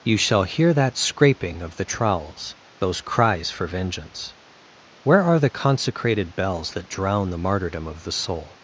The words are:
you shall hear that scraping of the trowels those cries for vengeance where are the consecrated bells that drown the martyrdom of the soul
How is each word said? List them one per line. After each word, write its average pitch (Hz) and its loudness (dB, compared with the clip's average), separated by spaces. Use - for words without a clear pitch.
you 110 4
shall 101 4
hear 160 2
that 135 2
scraping 90 2
of 85 -10
the 95 -2
trowels 85 -4
those 92 -2
cries 101 0
for 90 -6
vengeance 87 -8
where 165 6
are 170 4
the 143 4
consecrated 117 0
bells 90 -2
that 87 -8
drown 98 0
the 87 -4
martyrdom 90 -2
of 80 -12
the 80 -6
soul - -6